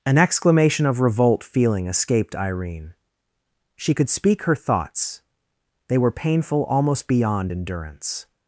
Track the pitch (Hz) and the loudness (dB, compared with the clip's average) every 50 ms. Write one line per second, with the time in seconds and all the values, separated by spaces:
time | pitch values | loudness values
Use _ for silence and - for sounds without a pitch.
0 | _ 135 135 151 180 180 - - - 175 165 160 156 156 - - 151 139 127 123 | _ 4 4 4 4 4 2 2 2 4 4 6 4 2 2 2 0 0 2 2
1 | 127 123 107 117 123 120 113 - - - - 131 120 117 107 95 90 90 92 - | 2 2 4 4 4 4 4 2 -2 -4 0 0 2 2 0 0 -2 -4 -4 -4
2 | - - 123 113 101 _ - - 98 95 92 92 92 87 85 80 78 78 - _ | -2 0 0 0 0 _ -6 -6 -6 -4 -4 -6 -6 -8 -10 -12 -14 -16 -18 _
3 | _ _ _ _ _ _ _ _ _ _ _ _ _ _ _ - - - 147 - | _ _ _ _ _ _ _ _ _ _ _ _ _ _ _ -6 -2 -2 2 2
4 | 143 - - - - 196 208 - - 175 156 - _ - 117 90 76 - _ - | 0 0 -2 0 2 2 2 2 0 -2 -2 -2 _ -2 -2 -2 -2 -6 _ -8
5 | - - - - _ _ _ _ _ _ _ _ _ _ _ _ _ - 123 131 | -8 -8 -10 -14 _ _ _ _ _ _ _ _ _ _ _ _ _ -2 0 2
6 | 123 120 - - - 160 160 165 160 - 147 147 139 - 131 139 143 147 143 131 | 2 0 -2 -2 -2 0 0 0 0 0 -2 -2 -2 0 0 0 0 0 -2 -4
7 | - - 127 120 117 107 107 98 95 92 90 90 90 87 92 85 80 78 73 69 | -2 0 0 0 2 0 0 -2 -2 -4 -4 -6 -6 -6 -8 -8 -8 -10 -14 -12
8 | - - - - - _ _ _ _ | -12 -10 -10 -10 -14 _ _ _ _